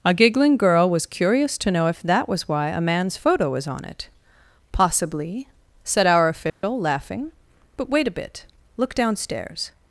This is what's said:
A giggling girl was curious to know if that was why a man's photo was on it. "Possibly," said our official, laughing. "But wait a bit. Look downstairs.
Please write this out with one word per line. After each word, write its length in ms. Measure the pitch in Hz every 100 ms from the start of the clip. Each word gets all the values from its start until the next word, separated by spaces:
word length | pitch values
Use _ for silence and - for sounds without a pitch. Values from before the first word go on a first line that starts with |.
A 100 | 180
giggling 440 | 180 226 240 294 277
girl 320 | 190 170 180
was 160 | 170
curious 520 | - - 180 254 294 -
to 120 | 208
know 160 | 175 165
if 140 | 170
that 260 | 175 196 -
was 200 | 185 -
why 220 | 147 147
a 120 | 165
man's 360 | 170 170 185 -
photo 340 | 294 359 151
was 160 | 131 139
on 180 | 135
it. 240 | - - - _ _ _ _ _ _
"Possibly," 760 | - 180 - 165 160 156 220 269 _ _ _
said 240 | - 220 185
our 200 | 170 160
official, 520 | 156 156 _ 196 254
laughing. 520 | 160 139 - 208 302 _ _ _ _ -
"But 120 | -
wait 180 | 294 254
a 40 |
bit. 340 | 165 - - - _ _ -
Look 180 | 254
downstairs. 760 | - 233 208 - 113 - 160 - _ _